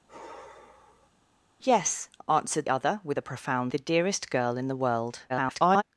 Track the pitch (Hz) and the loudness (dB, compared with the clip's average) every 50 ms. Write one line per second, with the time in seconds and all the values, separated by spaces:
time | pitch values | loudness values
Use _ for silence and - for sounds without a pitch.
0 | _ _ - - - - - - - - - - - - - - - _ _ _ | _ _ -20 -18 -18 -16 -16 -18 -18 -20 -20 -20 -20 -20 -20 -20 -20 _ _ _
1 | _ _ _ _ _ _ _ _ _ _ _ _ - 262 247 202 - - - - | _ _ _ _ _ _ _ _ _ _ _ _ 2 4 4 4 2 0 -4 -4
2 | - - _ _ - - 156 151 - - - 156 147 - 131 131 - 147 196 208 | -10 -14 _ _ -2 2 2 2 2 0 -4 -2 0 0 -2 0 0 0 -2 -2
3 | - 147 143 131 - - 135 - - - 131 123 123 123 135 143 - - 165 165 | -4 -4 -4 -4 -4 -6 -12 -8 -4 -2 0 0 0 0 -2 -4 -2 0 2 2
4 | 170 196 196 - - - - 131 123 120 120 127 131 135 135 131 131 127 117 117 | 2 0 -2 -4 -6 -2 -2 0 0 0 -2 -2 -2 -4 -2 0 0 0 2 0
5 | 117 120 - - - _ 131 131 135 - - - 170 180 190 196 208 _ _ | -2 -4 -8 -12 -8 _ -2 0 0 -2 2 2 4 6 6 4 2 _ _